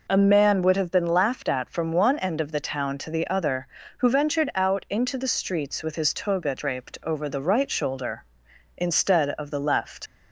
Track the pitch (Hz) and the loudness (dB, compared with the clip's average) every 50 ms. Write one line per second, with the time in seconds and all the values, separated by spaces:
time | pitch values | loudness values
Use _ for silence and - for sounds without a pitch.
0 | _ - 196 196 196 196 202 202 208 208 202 190 175 185 185 196 190 170 - 180 | _ 2 2 4 6 6 6 6 6 6 4 4 4 4 4 4 0 2 2 0
1 | 170 170 170 175 196 233 254 - - 175 143 131 123 _ - 175 165 165 165 170 | 2 4 2 2 2 2 0 -2 -2 -2 -2 -2 -4 _ -4 -4 -2 0 2 2
2 | 196 240 285 277 190 185 160 175 151 156 156 147 - - - 147 143 139 139 143 | 2 2 2 0 -2 -4 -2 -2 -4 -2 -4 -4 -4 -4 -4 -4 -2 -4 -4 -6
3 | - 160 160 160 165 - 190 190 165 147 131 131 131 _ - - - - - _ | -6 -4 -4 -4 -2 -2 -2 -2 0 -2 -2 -2 -6 _ -20 -20 -20 -20 -6 _
4 | - 240 240 277 302 302 - 320 311 - - 190 190 190 196 202 - _ 202 220 | 0 2 2 2 2 2 0 -2 -2 -2 0 0 0 0 0 -2 -4 _ -2 -2
5 | 254 247 - 254 262 254 - - - - 190 160 143 139 - - - 160 - 170 | -2 -2 -4 -4 -4 -4 -4 -4 -4 -4 -4 -4 -4 -4 -8 -6 -6 -6 -4 -2
6 | 156 - - - - 208 196 185 170 147 131 - - 143 127 127 _ - - - | -2 -2 -4 -4 -2 -2 -2 0 -2 -4 -4 -2 -4 -6 -6 -6 _ -12 -18 -10
7 | - 160 160 139 151 143 135 135 135 160 202 254 277 269 - - 156 135 135 131 | -4 -4 -4 -2 -4 -4 -4 -2 0 2 2 2 0 -2 -2 -4 -2 -2 -2 -4
8 | 127 117 110 - _ _ _ _ _ _ - - _ _ _ - 180 175 - - | -6 -6 -6 -8 _ _ _ _ _ _ -20 -20 _ _ _ -4 -2 0 0 0
9 | - - 185 165 147 143 - - 147 147 147 143 143 147 139 120 113 - - - | 2 4 4 4 4 2 -2 -6 -6 -4 -4 -2 0 2 0 0 -2 -4 -14 -16
10 | - - _ _ _ _ | -16 -18 _ _ _ _